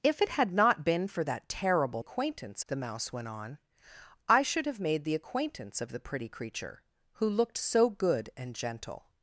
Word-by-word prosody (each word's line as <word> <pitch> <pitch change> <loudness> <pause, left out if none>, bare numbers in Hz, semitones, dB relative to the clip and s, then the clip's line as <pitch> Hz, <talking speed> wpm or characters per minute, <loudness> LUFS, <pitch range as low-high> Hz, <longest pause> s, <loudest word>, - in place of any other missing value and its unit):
"If 300 +6 +3
it 410 - +5
had 260 - +2
not 210 -3 +6
been 170 +3 +2
for 190 -4 -2
that 140 -4 -5
terrible 155 - +1
acquaintance," 255 - -5
the 135 - -3
Mouse 115 -4 -5
went 120 -2 -7
on, 110 +5 -10 0.7
"I 230 +3 +10
should 315 +3 0
have 285 -7 -4
made 155 -4 0
the 155 0 0
acquaintance 250 - -4
of 120 - -5
the 120 - -8
pretty 125 -5 -7
creature, 115 -1 -9 0.3
who 220 - +1
looked 235 +2 +1
so 230 +1 +5
good 185 - 0
and 125 -2 -9
gentle. 115 -1 -7
165 Hz, 190 wpm, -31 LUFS, -, 0.7 s, I